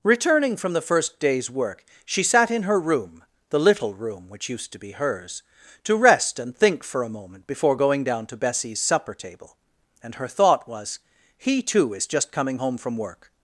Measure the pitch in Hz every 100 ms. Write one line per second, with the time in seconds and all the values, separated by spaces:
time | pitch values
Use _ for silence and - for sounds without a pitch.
0 | 202 233 339 311 277 208 185 165 - 170
1 | - _ 143 131 117 127 113 92 _ _
2 | - - 180 233 226 233 185 202 160 147
3 | 90 82 _ _ _ 147 175 202 113 98
4 | 113 95 92 101 - 120 - 101 101 95
5 | 143 95 87 - _ _ - - - 214
6 | 240 156 - - 123 - 214 165 - 131
7 | 120 110 92 92 - 139 151 135 139 139
8 | 127 113 110 110 127 120 117 107 - 165
9 | - 101 92 87 - _ _ _ _ _
10 | 117 110 127 - 196 139 - 113 104 -
11 | _ _ _ _ 254 269 - 214 135 98
12 | - 147 - - 135 127 131 123 127 117
13 | 104 98 _ _